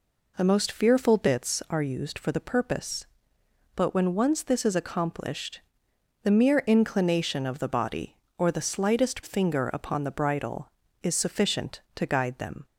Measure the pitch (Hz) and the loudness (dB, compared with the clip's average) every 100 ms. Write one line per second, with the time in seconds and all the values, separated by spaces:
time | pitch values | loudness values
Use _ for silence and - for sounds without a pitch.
0 | _ _ _ - 185 202 - - 220 254 | _ _ _ 0 2 2 0 2 4 4
1 | 240 220 - 123 - - - 160 147 127 | 4 4 4 0 -2 -8 -4 -4 -2 -4
2 | 143 - - 151 - 247 - - - - | -8 -6 -4 -6 -2 -4 -2 -6 -6 -10
3 | - _ _ _ _ _ _ - 180 190 | -12 _ _ _ _ _ _ -2 0 2
4 | 180 180 262 311 - 247 226 180 - - | 0 2 0 0 0 0 2 0 -2 -4
5 | 170 - - 147 - - _ _ _ _ | -4 -4 -8 -8 -10 -14 _ _ _ _
6 | _ _ 202 208 254 285 - 220 220 202 | _ _ 2 4 6 4 4 4 4 2
7 | 180 170 165 143 131 131 127 123 113 80 | 2 0 0 -4 -4 -4 -2 -2 -2 -6
8 | - _ _ - 175 165 - - 196 233 | -10 _ _ -2 0 0 -6 -2 0 2
9 | 254 - - 202 185 147 123 - - 147 | 0 -2 -6 0 0 0 -2 -4 -4 -4
10 | 139 135 147 143 117 - - _ _ _ | -4 -2 -2 -2 -4 -8 -12 _ _ _
11 | 180 - - - 202 - - - _ - | -4 -2 -4 0 0 0 -4 -8 _ -6
12 | 165 139 127 127 98 - - | -2 0 -2 -6 -10 -10 -16